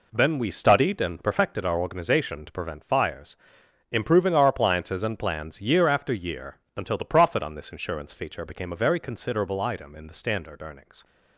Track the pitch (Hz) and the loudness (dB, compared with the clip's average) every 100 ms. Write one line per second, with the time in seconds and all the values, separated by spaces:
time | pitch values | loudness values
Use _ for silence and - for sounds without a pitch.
0 | _ 110 139 151 113 - - 101 156 202 | _ 2 2 2 -2 2 6 8 6 2
1 | 90 85 107 - 98 - 90 85 87 90 | -2 0 0 2 0 0 0 0 0 -4
2 | 85 151 - 73 76 - 82 78 - 131 | 0 0 0 -10 -10 -8 -8 -10 0 2
3 | 98 69 - - _ _ _ _ _ 117 | 2 -4 -16 -20 _ _ _ _ _ -4
4 | - 170 180 160 139 - 107 90 - 92 | 4 4 6 4 4 4 2 2 0 -2
5 | 110 - 101 78 78 - 101 175 165 143 | -2 -2 -4 -4 -6 -6 0 2 4 0
6 | - 110 87 67 67 - _ - 95 107 | -2 -4 -4 -6 -10 -16 _ -10 -4 -4
7 | - 156 170 107 76 76 - 80 - 78 | 2 6 6 2 -6 -10 -12 -10 -6 -6
8 | 73 - 80 - 82 - 90 85 120 170 | -8 -12 -10 -10 -12 -10 -8 -2 0 0
9 | - 110 - 107 95 98 113 95 73 76 | -4 -8 -4 -2 -2 -2 -2 -4 -10 -16
10 | 80 - 117 104 76 73 80 69 _ - | -14 -8 -4 -4 -6 -12 -14 -14 _ -20
11 | - _ _ | -20 _ _